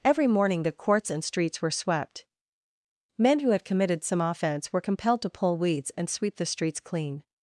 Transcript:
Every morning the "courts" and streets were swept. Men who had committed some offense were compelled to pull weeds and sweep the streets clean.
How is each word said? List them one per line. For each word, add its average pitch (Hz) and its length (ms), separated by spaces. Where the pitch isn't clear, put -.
Every 294 220
morning 196 380
the 160 80
"courts" - 400
and 156 120
streets - 380
were 165 100
swept. - 540
Men 269 200
who 269 120
had 196 140
committed 185 380
some 175 160
offense 165 540
were 180 80
compelled 226 440
to 196 60
pull 175 280
weeds 160 400
and 175 120
sweep - 280
the 170 100
streets 160 320
clean. 147 460